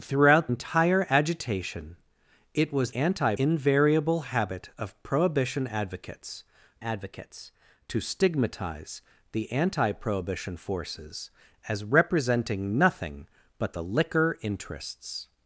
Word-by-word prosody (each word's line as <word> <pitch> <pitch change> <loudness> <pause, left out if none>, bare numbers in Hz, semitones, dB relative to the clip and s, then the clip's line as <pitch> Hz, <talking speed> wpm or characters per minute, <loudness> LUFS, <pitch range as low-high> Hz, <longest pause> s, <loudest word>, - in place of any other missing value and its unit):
Throughout 145 +2 +6
entire 165 +9 +2
agitation, 110 - 0 0.6
it 155 0 +1
was 130 -3 0
anti 135 - +1
invariable 150 +2 +3
habit 110 -10 -3
of 105 -1 -9
Prohibition 140 -4 0
advocates 105 -5 -8 0.3
advocates 105 -4 -9 0.4
to - - -1
stigmatize 110 - -2 0.3
the 110 0 -5
anti 135 - +1
Prohibition 95 -4 -5
forces 80 - -8 0.4
as 105 -1 -3
representing 120 - +2
nothing 90 - +1 0.3
but - - -4
the 85 - -6
"liquor 160 - +1
interests." 100 -4 -8
125 Hz, 95 wpm, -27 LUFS, 100-155 Hz, 0.6 s, Throughout